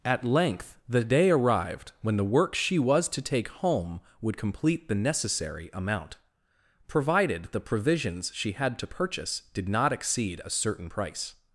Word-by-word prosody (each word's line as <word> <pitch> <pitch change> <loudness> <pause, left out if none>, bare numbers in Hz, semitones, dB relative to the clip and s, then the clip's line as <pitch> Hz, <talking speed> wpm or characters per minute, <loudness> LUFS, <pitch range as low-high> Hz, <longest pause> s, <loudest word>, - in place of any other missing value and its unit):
At 130 0 +1
length 155 +8 +1
the 120 0 +3
day 135 +11 +5
arrived 120 - +2
when 110 -1 0
the 100 - +2
work 130 - +3
she 180 -4 +2
was 145 +5 +4
to 135 - -3
take 130 -4 -1
home 95 - -2 0.2
would 110 -1 -3
complete 155 +10 -1
the - - 0
necessary 100 - -1
amount, 95 -4 -4 0.7
provided 155 - +2
the - - -5
provisions 110 - -1
she 110 - -2
had 130 -2 -2
to - - -6
purchase 185 +1 -3
did 100 -2 -5
not 120 +8 +3
exceed 110 -8 -1
a - - -12
certain 85 - -1
price. 85 - -6
120 Hz, 160 wpm, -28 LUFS, 100-155 Hz, 0.7 s, day